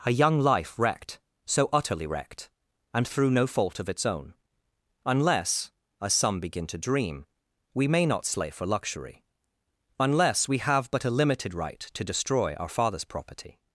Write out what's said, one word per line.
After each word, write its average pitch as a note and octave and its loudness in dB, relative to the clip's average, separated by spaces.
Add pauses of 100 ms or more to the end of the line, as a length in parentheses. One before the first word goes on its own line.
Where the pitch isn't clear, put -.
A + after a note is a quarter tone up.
A B2 2
young D3 6
life C3 2
wrecked, - 0 (260)
so - 2
utterly F2+ 0
wrecked, - -8 (440)
and A#2+ 2
through C#3 2
no B2+ 2
fault G2+ -2
of F#2 -4
its - -4
own; D#2 -4 (760)
unless C3 0 (280)
(as G2+ -2
some G2 2
begin E2+ -6
to - -8
dream) F2 -2 (480)
we C#3 2
may E3+ 4
not B2+ 0
slay E2 -2
for - -6
luxury; - -4 (760)
unless C#3 2
we C3+ 2
have C3+ 0
but C3+ -2
a B2 2
limited B2+ 0
right D#2+ -6 (140)
to F2+ -6
destroy F#2+ -2
our E2+ -6
Father's G#2+ -2
property. - -12 (160)